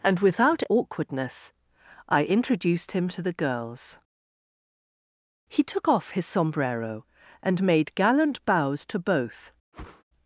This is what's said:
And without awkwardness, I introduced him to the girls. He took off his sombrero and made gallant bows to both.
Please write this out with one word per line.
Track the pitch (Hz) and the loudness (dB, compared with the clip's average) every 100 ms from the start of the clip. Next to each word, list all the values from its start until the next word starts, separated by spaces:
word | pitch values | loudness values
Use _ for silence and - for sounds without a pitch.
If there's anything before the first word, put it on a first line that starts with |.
And | 196 185 | 2 4
without | 196 175 262 320 - | 2 4 2 2 2
awkwardness, | 220 - - 147 135 127 - - _ _ _ - - - | 0 0 -6 -6 -4 -4 -6 -12 _ _ _ -20 -20 0
I | 147 | 0
introduced | 151 202 247 220 180 170 - | 4 2 2 0 2 0 -2
him | 190 180 | -4 -4
to | 175 | -4
the | 175 | -6
girls. | 175 143 123 117 120 - - _ _ _ _ _ _ _ _ _ _ _ _ _ _ _ | -2 -2 -2 -6 -10 -12 -14 _ _ _ _ _ _ _ _ _ _ _ _ _ _ _
He | - | -2
took | - 392 - | 0 0 2
off | 220 - | 2 0
his | 196 - | -6 -2
sombrero | 202 160 151 131 117 113 110 _ _ - - | 0 0 0 -2 -2 -4 -8 _ _ -20 -6
and | 190 180 | -2 2
made | 190 160 156 | 4 4 2
gallant | - 196 269 311 247 | 0 2 4 0 -2
bows | - 180 139 143 - | 0 0 0 -4 -6
to | 175 | -6
both. | 190 165 117 - - _ _ - - - _ _ | 0 0 -2 -8 -20 _ _ -18 -18 -20 _ _